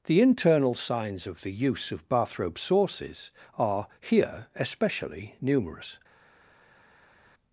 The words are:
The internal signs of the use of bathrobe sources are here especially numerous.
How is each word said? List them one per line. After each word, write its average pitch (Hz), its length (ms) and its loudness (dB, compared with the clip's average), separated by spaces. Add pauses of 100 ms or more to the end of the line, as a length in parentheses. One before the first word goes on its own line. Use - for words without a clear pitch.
The 165 140 4
internal 160 540 6
signs 107 560 -6
of 90 160 -12
the 98 80 -6
use 117 400 -2
of 98 160 -10
bathrobe 107 500 0
sources - 760 -2 (220)
are 104 340 -2 (100)
here - 560 0
especially - 880 -6
numerous. 123 580 -2 (1500)